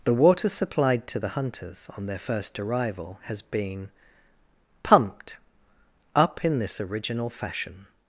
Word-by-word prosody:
The 120 - +4
water 175 - +6
supplied 140 - +1
to - - -3
the - - -3
hunters 135 -5 -6
on 100 - -7
their 100 -1 -5
first 105 -1 -5
arrival 100 -5 -4
has 105 -2 -5
been 95 -2 -6 0.9
"pumped" - - +5 0.8
up - - +4
in 155 -5 +3
this 105 -1 -3
original 110 +4 -3
fashion! 95 -4 -7
110 Hz, 135 wpm, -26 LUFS, 100-130 Hz, 0.9 s, water